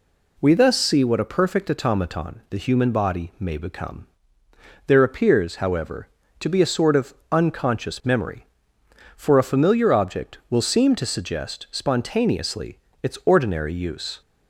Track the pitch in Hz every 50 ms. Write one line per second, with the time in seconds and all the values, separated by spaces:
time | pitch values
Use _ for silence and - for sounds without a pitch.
0 | _ _ _ _ _ _ _ _ - 143 165 175 254 262 240 - - - - 143
1 | 131 120 117 107 107 - - - 185 180 - 196 - - 151 - - 127 107 98
2 | 90 82 - 85 80 82 78 - _ _ - 92 - - 127 123 123 127 110 110
3 | 101 95 87 87 87 87 _ _ 95 87 78 76 80 - - - - - - 82
4 | 85 _ _ _ _ _ _ _ _ _ _ _ - - - - _ - 139 135
5 | 131 123 - - 233 220 156 107 87 85 - - 98 95 90 85 78 - - -
6 | - _ _ _ _ _ _ _ - 160 175 190 170 - - - 165 156 147 139
7 | 127 - - _ _ _ 160 160 170 160 - - - 127 117 110 - - - -
8 | _ 120 127 117 87 - - - _ _ _ _ _ _ _ _ _ _ _ -
9 | - - - _ - - 143 131 123 - - 135 151 185 233 233 233 202 135 107
10 | 98 90 - 85 - _ - - _ _ 123 120 - - - 226 262 277 254 -
11 | - - - - 90 - 85 76 67 - - - - _ - - - 143 131 123
12 | 120 - - 220 247 208 104 82 80 - - - 65 58 - _ _ _ _ _
13 | - - - - _ 170 185 180 131 104 87 78 76 76 85 87 87 85 76 -
14 | - - - - _ _ _ _ _